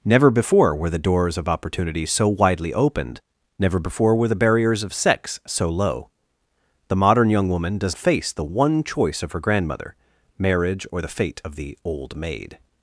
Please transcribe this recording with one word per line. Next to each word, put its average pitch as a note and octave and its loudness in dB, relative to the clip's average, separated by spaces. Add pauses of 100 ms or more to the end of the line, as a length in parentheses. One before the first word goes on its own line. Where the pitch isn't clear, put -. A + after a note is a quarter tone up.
Never B2+ 6
before A#2 4
were E2 -2
the D#2+ -4
doors F2+ 2
of E2 -4
opportunity E2 -4
so - 0
widely F#2 2
opened; D2 -2 (380)
never F#2+ 2
before A2 2
were A2+ 2
the A2 0
barriers A2+ 2
of G2+ -10
sex - -2
so - -2
low. E2+ -4 (800)
The F#2+ -2
modern G#2+ 4
young G2 2
woman F2+ -2
does F#2 -4
face C#3+ 0
the - -6
one C#3+ 0
choice - -2
of D#2+ -8
her F2 -6
grandmother D#2+ -2 (420)
marriage F#2+ 0
or F2+ -4
the D#2+ -10
fate - -4
of D2+ -10
the D2 -12
"old C#2+ -8
maid." B1 -10 (240)